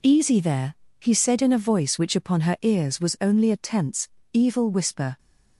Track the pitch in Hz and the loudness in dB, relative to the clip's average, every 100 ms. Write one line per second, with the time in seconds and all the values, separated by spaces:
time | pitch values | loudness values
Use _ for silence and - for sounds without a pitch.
0 | 269 294 294 226 165 135 131 - - _ | 4 4 4 2 2 -2 -4 -8 -20 _
1 | - 214 - 247 262 247 208 208 139 - | -2 0 0 0 2 0 2 0 0 -2
2 | 165 185 - 175 160 180 226 202 143 - | -2 -2 -2 0 0 0 0 0 -2 -2
3 | 170 - 196 214 220 208 - 220 139 - | -4 -2 0 2 2 -2 -4 -2 -2 -4
4 | - - _ 233 247 247 226 190 165 - | -10 -16 _ 0 0 0 0 -2 -4 -6
5 | 135 131 _ _ _ | -8 -8 _ _ _